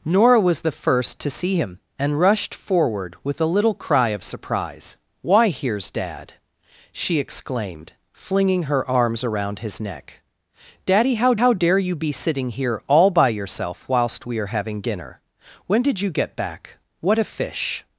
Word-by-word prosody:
Nora 220 +8 +6
was 175 -5 +2
the 160 - 0
first 125 -2 0
to 145 - -2
see 180 +6 -2
him 100 - -3 0.2
and 145 +1 0
rushed 200 +4 +3
forward 105 - -1
with 140 +2 -4
a 160 +1 +1
little 210 +2 +3
cry 125 -8 +2
of 105 -3 -4
surprise. - - -6 0.2
"Why, 215 +5 +5
here's 120 - -4
Dad!" - - -7 0.6
she 165 -4 0
exclaimed, 100 - -6 0.2
flinging 190 -2 0
her 140 -3 -1
arms 120 -2 +2
around 105 -4 -3
his 105 -2 -7
neck. 105 -3 -10 0.7
"Daddy, 225 +7 +4
how 245 +2 +4
how 245 +2 +4
dare 180 -1 +3
you 180 -2 -1
be 155 -1 -2
sitting 135 -2 -2
here 120 -2 -3
all 165 +7 +7
by 170 -8 +5
yourself 100 -4 -5
whilst 120 -3 0
we 120 -2 -4
are 105 -1 -4
having 105 -1 -3
dinner! 90 - -6 0.5
When 215 +6 +3
did 250 -8 0
you 200 - 0
get 155 - -2
back? - - -7 0.2
What 210 +6 +2
a 225 - +3
fish!" - - -4
145 Hz, 170 wpm, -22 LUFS, -, 0.7 s, all